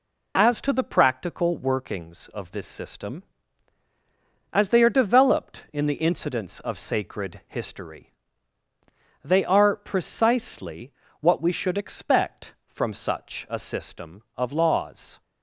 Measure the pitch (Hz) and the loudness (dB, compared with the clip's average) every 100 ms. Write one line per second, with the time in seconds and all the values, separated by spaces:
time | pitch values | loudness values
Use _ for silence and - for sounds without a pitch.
0 | _ _ _ - 220 240 - 254 - - | _ _ _ 4 4 4 0 0 2 6
1 | 135 - 170 - 175 170 127 131 - 95 | 6 4 -8 0 0 0 0 0 -2 -6
2 | 82 85 - 104 92 104 - - 90 - | -6 -16 -10 -10 -6 -6 -6 -10 -10 -8
3 | 104 147 _ _ _ _ _ _ _ _ | -8 -8 _ _ _ _ _ _ _ _
4 | _ _ _ _ _ - 202 233 233 269 | _ _ _ _ _ 0 2 4 4 4
5 | 202 240 269 139 - - - 147 147 143 | 4 4 6 2 -2 -20 -8 -2 0 2
6 | 160 175 147 123 92 - 123 107 - 113 | 0 0 -2 -4 -4 -8 -6 -6 -2 -4
7 | 95 107 98 92 _ 123 - - 85 78 | -2 -6 -6 -8 _ -8 -8 -12 -12 -14
8 | - _ _ _ _ _ _ _ _ _ | -20 _ _ _ _ _ _ _ _ _
9 | _ _ 139 185 156 196 208 190 - 185 | _ _ 0 2 4 4 4 2 -4 -4
10 | - - 226 247 - - 90 80 127 _ | -4 0 2 2 -4 -10 -10 -10 -14 _
11 | _ _ 156 - 165 180 185 180 - - | _ _ 2 4 0 0 -2 -4 -6 -16
12 | - 233 107 _ - _ _ - 117 104 | 2 2 2 _ -20 _ _ -4 -4 -2
13 | - 85 - - - 110 - 101 - - | -4 -4 -6 -14 -8 -8 -4 -8 -8 -14
14 | 82 92 _ - 123 147 165 113 76 - | -14 -14 _ -6 -4 0 2 2 -2 -14
15 | - - _ _ | -18 -18 _ _